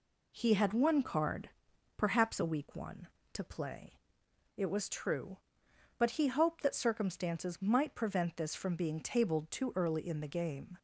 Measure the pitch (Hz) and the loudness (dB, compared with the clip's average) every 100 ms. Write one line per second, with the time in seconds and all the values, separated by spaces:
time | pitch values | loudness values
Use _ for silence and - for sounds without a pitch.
0 | _ _ _ - 233 196 202 214 294 302 | _ _ _ 0 4 6 4 4 4 4
1 | 247 156 151 - - _ _ _ _ - | 2 0 0 -2 -10 _ _ _ _ -2
2 | 202 202 220 - 165 156 - - - - | 2 4 2 0 -2 -2 -4 -10 -10 -10
3 | 175 _ _ - 180 - 139 120 - _ | -16 _ _ -10 -10 -6 -8 -8 -14 _
4 | _ _ _ _ _ - 185 202 - - | _ _ _ _ _ -4 -2 -2 -4 -6
5 | - 143 - 185 _ _ _ _ _ _ | -2 -2 -4 -14 _ _ _ _ _ _
6 | 233 - 285 247 330 330 277 - 240 214 | 0 2 0 4 2 2 -2 0 -2 0
7 | 196 - 175 165 180 170 196 247 302 - | -2 -2 -4 -2 -4 -2 2 2 2 -2
8 | 214 185 175 - 156 - 185 165 165 156 | 0 0 0 -2 -4 -2 -4 -2 -2 -2
9 | - 240 214 156 156 - 262 - 170 160 | -2 0 2 0 -2 -4 -2 0 0 0
10 | 175 156 151 170 170 139 139 175 | -2 -4 -2 -2 -2 -4 -10 -14